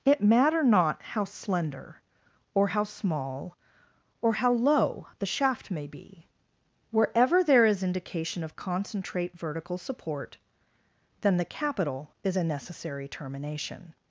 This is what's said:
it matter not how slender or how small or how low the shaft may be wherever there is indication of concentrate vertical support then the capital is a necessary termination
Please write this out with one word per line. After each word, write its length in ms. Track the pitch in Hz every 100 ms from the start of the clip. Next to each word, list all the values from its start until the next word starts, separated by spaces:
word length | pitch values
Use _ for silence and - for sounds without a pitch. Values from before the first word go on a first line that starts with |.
it 180 | - 285
matter 420 | 208 233 294 330
not 380 | 277 208 160 -
how 240 | - 226
slender 720 | 196 - - 180 160 143 131 - _ _ _ _ _
or 140 | 196 202
how 140 | 208
small 720 | 208 - 185 156 135 131 170 _ _ _ _ _ _ _
or 120 | 226
how 180 | 220 247
low 560 | 240 247 294 160 - - _
the 60 |
shaft 440 | 190 - 269 247 -
may 180 | 165 147
be 380 | 143 - - _ _ _ _ _ _ _
wherever 540 | 220 220 233 254 359
there 220 | 311 254
is 180 | 220 196
indication 600 | 185 180 - 170 165 175
of 120 | 160
concentrate 800 | - - 180 202 196 180 180 175 -
vertical 400 | 165 151 - 180
support 600 | - 247 - 143 123 - _ _ _ _ _ _ _ _
then 160 | 202 180
the 80 |
capital 680 | 175 - 294 254 147 131 151 _
is 120 | 196
a 80 | 180
necessary 640 | 165 143 - 170 160 139 139
termination 840 | - 135 139 147 151 - - 165 - _